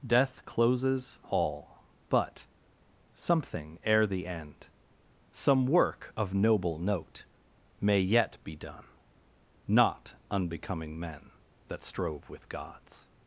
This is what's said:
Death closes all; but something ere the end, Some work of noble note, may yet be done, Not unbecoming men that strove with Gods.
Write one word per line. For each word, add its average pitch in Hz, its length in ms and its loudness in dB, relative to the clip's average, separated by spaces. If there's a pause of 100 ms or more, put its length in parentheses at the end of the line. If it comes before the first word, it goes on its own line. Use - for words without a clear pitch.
Death 120 400 2
closes 127 760 0
all; 78 640 -4 (240)
but 104 380 0 (640)
something 82 720 -2
ere 110 240 4
the 95 180 -2
end, 80 440 -8 (600)
Some 131 360 2
work 131 500 0
of 98 160 -2
noble 98 460 2
note, 90 460 -4 (560)
may 101 180 4
yet 98 440 0
be 78 120 -10
done, - 300 -14 (800)
Not 104 480 2 (140)
unbecoming 82 680 -4
men 82 320 -10 (360)
that - 160 -10
strove 80 460 -6
with - 180 -14
Gods. - 600 -12 (180)